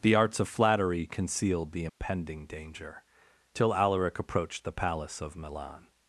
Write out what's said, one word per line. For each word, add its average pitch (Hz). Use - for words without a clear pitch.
The 110
arts 107
of 98
flattery 98
concealed 87
the 85
impending 80
danger, 78
till 113
Alaric 95
approached -
the 95
palace 80
of 76
Milan. 73